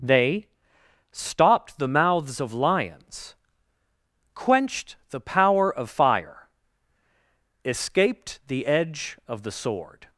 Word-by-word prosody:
They 135 - +3 0.7
Stopped 230 -6 +3
the 135 -3 -3
mouths 150 -2 +2
of 130 -5 -5
lions, 145 +10 -3 1.0
quenched 260 +1 0
the - - -9
power 195 +1 +3
of 125 - -6
fire, - - 0 1.1
escaped 190 - -1
the 130 -2 -5
edge 155 0 -1
of 115 -4 -9
the 105 0 -9
sword. - - -8
150 Hz, 100 wpm, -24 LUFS, 130-195 Hz, 1.1 s, They